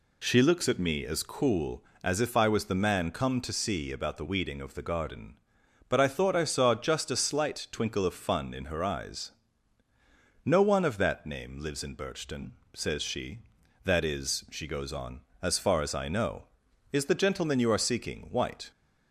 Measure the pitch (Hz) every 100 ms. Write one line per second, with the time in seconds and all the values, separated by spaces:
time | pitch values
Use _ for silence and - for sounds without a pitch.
0 | _ _ - 123 135 175 - 107 87 76
1 | 65 78 - - 143 92 67 62 _ _
2 | - 92 117 120 110 104 - 95 104 98
3 | 85 - 131 127 - - - 92 69 65
4 | 76 - 80 95 80 69 67 - 71 85
5 | 76 57 55 - _ _ _ _ _ 127
6 | 135 - 190 180 151 - 123 113 160 160
7 | - 127 - 143 147 - - - 113 101
8 | 92 - - 85 67 64 69 78 95 73
9 | 50 53 - _ _ _ _ _ _ _
10 | _ _ _ _ 123 175 202 202 165 101
11 | 90 69 73 69 60 67 76 71 73 65
12 | 67 - - 73 - - _ - 92 76
13 | - 73 65 107 - _ _ _ 95 87
14 | 80 71 67 - - - 76 73 69 71
15 | 62 65 _ _ 90 - 104 82 73 71
16 | 69 98 90 50 - _ _ _ _ 143
17 | 139 180 196 196 160 131 117 104 - 120
18 | - 57 - 117 110 - - _ _ _
19 | _